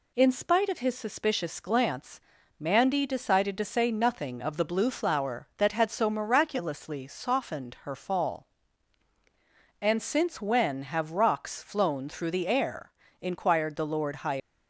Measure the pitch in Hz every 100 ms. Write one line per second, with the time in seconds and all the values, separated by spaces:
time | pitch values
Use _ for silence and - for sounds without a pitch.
0 | _ - 262 254 - 349 392 370 254 240
1 | 214 - 220 - 170 - - 233 220 131
2 | - - _ _ _ _ 151 208 262 285
3 | 277 262 - 190 202 190 208 233 240 214
4 | 233 - 135 123 127 151 160 175 240 -
5 | 190 147 139 120 - - 208 208 220 -
6 | 214 214 214 254 320 262 170 147 - 143
7 | 135 - - 262 - 147 123 - - 135
8 | - 190 143 85 _ _ _ _ _ _
9 | _ _ _ _ _ _ _ _ 208 226
10 | - 285 339 - 202 240 175 135 139 160
11 | 156 170 220 143 - - - 202 180 139
12 | 139 - 170 185 175 254 156 117 - _
13 | _ _ 180 175 - 165 156 147 156 156
14 | 147 143 160 139 _ _